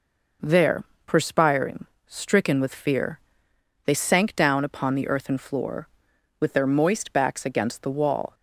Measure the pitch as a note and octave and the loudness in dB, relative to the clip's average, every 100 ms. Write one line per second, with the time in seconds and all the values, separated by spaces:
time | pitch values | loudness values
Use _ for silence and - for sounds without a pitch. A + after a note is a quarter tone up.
0 | _ _ _ _ D3+ F3+ D3+ - - _ | _ _ _ _ 2 4 4 0 -8 _
1 | - E3 - - D#3 C#3 B2 - - _ | 0 0 2 2 2 2 -4 -8 -16 _
2 | _ - - G3+ F#3 C#3 C3 - - C3 | _ -16 0 2 2 0 0 -4 -2 -2
3 | - D#3+ _ _ _ _ _ _ - C#3+ | -2 -8 _ _ _ _ _ _ -2 -2
4 | - F3+ G3+ - D3 C#3 C#3+ - C3+ C3+ | 2 2 2 2 2 2 -4 -4 -2 -2
5 | C3 C#3 - C3+ - C3+ - - - _ | -2 -4 -4 -8 -4 -6 -4 -8 -12 _
6 | _ _ _ _ D#3 C#3 C3+ C#3+ D#3+ A3 | _ _ _ _ -2 0 2 2 2 0
7 | - C#3 C3+ - - - A3 - C#3 C#3 | -2 0 0 -2 -4 -2 -2 -4 -8 -2
8 | D3 C3 - _ | -2 -2 -6 _